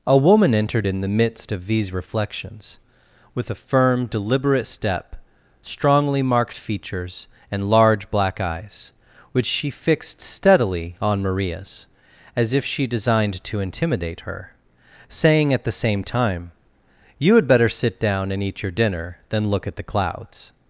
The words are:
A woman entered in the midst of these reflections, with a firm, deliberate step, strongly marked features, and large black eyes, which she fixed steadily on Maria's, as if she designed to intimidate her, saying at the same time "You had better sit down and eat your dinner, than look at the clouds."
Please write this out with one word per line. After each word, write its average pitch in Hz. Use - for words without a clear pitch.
A 139
woman 165
entered 107
in 95
the 98
midst 113
of 90
these 104
reflections, 98
with 127
a 107
firm, 127
deliberate 127
step, -
strongly 143
marked 120
features, -
and 101
large 110
black 98
eyes, 92
which 127
she -
fixed -
steadily 95
on 104
Maria's, 95
as 117
if 135
she -
designed 110
to -
intimidate 95
her, 90
saying 156
at 117
the 113
same 101
time 92
"You 190
had 175
better 117
sit -
down 98
and 98
eat 98
your 95
dinner, 87
than 107
look 101
at 95
the -
clouds." -